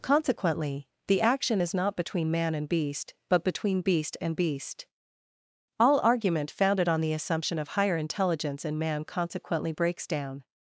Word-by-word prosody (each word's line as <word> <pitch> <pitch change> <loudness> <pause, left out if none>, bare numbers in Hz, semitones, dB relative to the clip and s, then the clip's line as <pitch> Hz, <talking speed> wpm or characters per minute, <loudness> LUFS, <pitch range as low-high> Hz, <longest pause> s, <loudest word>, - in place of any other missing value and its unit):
Consequently, 165 - +1 0.2
the 195 -1 +4
action 230 -3 +3
is 175 -2 0
not 195 +2 0
between 170 -2 -2
man 165 -1 0
and 150 -1 -4
beast, 150 -5 -2
but 180 -2 +4
between 190 0 0
beast 170 -4 0
and 165 -1 -2
beast. 170 - -3 0.9
All 270 +5 +7
argument 195 -11 +2
founded 195 -3 +2
on 160 -1 +2
the 155 -1 0
assumption 160 +1 -1
of 150 - -5
higher 200 -4 +1
intelligence 155 -3 -2
in 155 0 -2
man 155 -1 -2
consequently 165 -2 -3
breaks 170 +2 -1
down. 140 -4 -5
170 Hz, 155 wpm, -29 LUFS, 155-195 Hz, 0.9 s, All